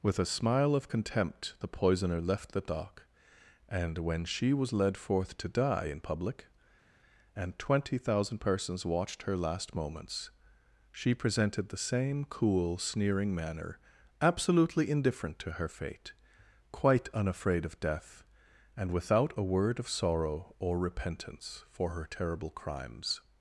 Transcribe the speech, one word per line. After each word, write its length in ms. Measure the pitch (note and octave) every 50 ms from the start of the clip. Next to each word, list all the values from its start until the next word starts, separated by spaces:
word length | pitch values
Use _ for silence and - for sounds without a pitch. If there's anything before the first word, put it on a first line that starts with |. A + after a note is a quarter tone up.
| -
With 140 | G#2 F#2
a 80 | - F2+
smile 480 | - - - A#2 A2+ A#2+ C3+ C#3+ D3 D3
of 160 | C#3 -
contempt 680 | - - A#2 G#2+ - - A2+ G2 D#2+ - - - - - _
the 80 | -
poisoner 540 | F2+ - - G2+ F#2 F#2 F2+ F#2+ F2 E2+ E2
left 320 | E2+ F2 G2 G2 - - -
the 80 | G2
dock 460 | - - E2+ D#2 D#2 - - - - _ _ _ _ - - - - - - _ _
and 320 | - - F#2 F2 E2 D#2+ F2
when 240 | E2 E2+ E2 E2 E2+
she 300 | - - - A#2+ B2+ C#3+
was 180 | C#3 C3 B2
led 240 | A2+ G#2 G2 G2 G2
forth 420 | - - - G2 F#2 F#2 - - -
to 100 | - F2
die 360 | - A#2+ C3 C#3 G#2+ - -
in 120 | D#2+ C#2+ D#2+
public, 480 | - - D#2 D#2+ F2+ G#2+ C3 - - _ _ _ _ _ _ _ _ _ _ _ _ _ _ _ _ _ _
and 240 | G#2 F#2 F#2 - -
twenty 400 | - - C#3 C#3+ C#3+ - C3+ B2
thousand 400 | - - G#2+ G#2 G2+ - A2+ G#2
persons 480 | - G#2 F#2+ F#2+ - - F2+ F#2 -
watched 380 | F2 E2+ F2 F#2+ - - - -
her 120 | - G2
last 380 | F2+ E2+ D#2+ E2+ F2+ - - -
moments, 560 | F2 D#2 D2 D#2+ D#2+ - - - - - - - _ - - - _ _ _ _ _ _ _
she 220 | - - - B2 A#2+
presented 560 | - - A2+ - A#2+ G#2+ G#2 - - F#2+ -
the 60 | -
same 480 | - - - B2+ B2 C3 C#3 C#3+ C#3+ C#3+
cool, 540 | - - - A#2 G#2+ G2 F#2 F2 E2+ E2+ F2+
sneering 560 | - - - G#2+ G2+ G2+ G2 G2 G2+ G#2 F#2+
manner, 460 | E2+ D#2+ D#2+ D#2+ - - - - - _ - - - - _ _ _
absolutely 680 | D3 E3+ F3 - - - F3 E3+ E3 E3+ - D#3+ D#3 -
indifferent 520 | D3 D3 C3+ C3 - - - D#2 D#2+ -
to 120 | - -
her 160 | D#2 F2+ E2 D#2
fate, 460 | - - - C#2 - - _ - - _ - _ - - - - _ - _ _
quite 380 | - - - C3+ C3 A#2+ - -
unafraid 580 | - A2 G2+ G2 F2+ - - G2 F2+ F2 D#2
of 140 | D#2+ - _
death, 440 | - D#2+ D2+ D2 - - - - - - - _ - _ - - - - _
and 160 | - G2 F2+
without 400 | F2 F2 - - A2 A2 C3+ D#3 -
a 80 | - G2+
word 360 | F#2 F#2 F#2+ G2 A2 B2 -
of 80 | - -
sorrow 680 | - - - F2 E2 D#2+ D#2+ D#2 D2+ D#2 - - - _
or 180 | F#2+ F2+ F2 F2+
repentance 880 | F2+ F2 - - - F2+ E2 - - - - - - - - - -
for 240 | _ - - F#2 E2
her 160 | E2 D#2+ D#2
terrible 460 | - - - F#2 E2+ E2 D#2 D#2 D#2+
crimes. 680 | - - - - D2 C2+ C2 A#1+ A1+ - - - - - _ _ _ _